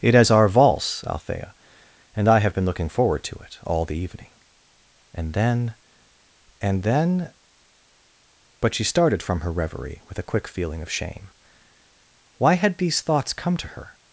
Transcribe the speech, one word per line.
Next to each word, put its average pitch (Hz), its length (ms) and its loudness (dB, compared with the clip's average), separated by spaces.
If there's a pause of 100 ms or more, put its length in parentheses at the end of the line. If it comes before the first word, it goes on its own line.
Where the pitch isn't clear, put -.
"It 117 140 4
is 120 160 8
our 110 160 6
valse, 113 580 2
Althea, - 480 -8 (600)
and 104 120 2
I 113 120 8
have 101 160 0
been 95 100 0
looking 87 240 -2
forward 95 360 0
to - 120 -10
it - 260 -20
all 82 220 -2
the 80 120 -6
evening." - 340 -8 (840)
And 80 200 -6
then 117 420 0 (840)
and 98 240 0
then 165 500 0 (1300)
But 113 140 0
she - 80 -4
started 143 400 0
from 87 160 -2
her 85 120 -6
reverie 82 560 -6
with - 120 -10
a - 140 -8
quick - 140 -2
feeling 80 360 -6
of 78 100 -12
shame. 85 400 -10 (1080)
Why 143 160 4
had 180 220 0
these 180 240 -2
thoughts 147 320 0
come 180 240 -2
to - 120 -10
her? - 300 -18 (140)